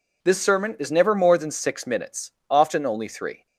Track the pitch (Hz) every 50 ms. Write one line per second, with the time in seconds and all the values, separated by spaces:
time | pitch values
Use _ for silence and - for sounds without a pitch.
0 | _ _ _ _ _ 175 190 185 - - 196 190 202 220 220 - 147 127 151 165
1 | 180 214 214 202 180 175 175 160 156 151 131 - - 143 - - - 127 117 101
2 | - - - - - - _ _ _ _ 135 147 151 147 - 160 143 127 107 110
3 | 110 98 - - 101 73 - _ _ _ _